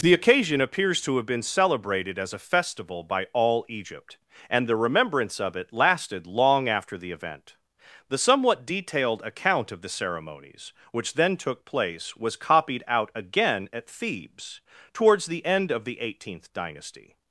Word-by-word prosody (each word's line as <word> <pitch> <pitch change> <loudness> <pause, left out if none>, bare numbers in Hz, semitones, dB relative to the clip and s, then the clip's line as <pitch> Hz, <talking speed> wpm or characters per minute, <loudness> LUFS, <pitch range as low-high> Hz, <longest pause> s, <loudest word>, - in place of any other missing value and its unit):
The 175 +1 +8
occasion 180 - +5
appears 180 +7 +1
to 135 -3 0
have 120 -3 -3
been 120 -2 -2
celebrated 100 - 0
as 95 -1 -5
a - - -9
festival 175 - -2
by 95 +3 -3
all 115 -1 +2
Egypt, 105 -6 -13 0.3
and 120 +1 +2
the 115 - +2
remembrance 115 +1 +1
of - - -4
it 90 - -8
lasted 120 - +2
long 130 +7 +3
after 105 -2 -2
the 90 0 -11
event: 85 - -12 0.5
the 135 - -2
somewhat 245 - +4
detailed 145 - -2
account - - 0
of - - -13
the - - -7
ceremonies 75 -5 -8 0.2
which 115 -1 -4
then 170 +5 +3
took 130 -6 -6
place 85 -1 -4
was 115 -1 -4
copied 155 -5 +3
out 120 -3 0
again 100 -1 0
at 115 0 -10
Thebes, 390 - -9 0.3
towards 215 -5 +4
the 165 -1 -6
end 190 +2 +2
of 115 - -3
the 125 -1 -8
eighteenth 115 -3 -9
dynasty. 80 -4 -11
120 Hz, 165 wpm, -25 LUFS, -, 0.5 s, The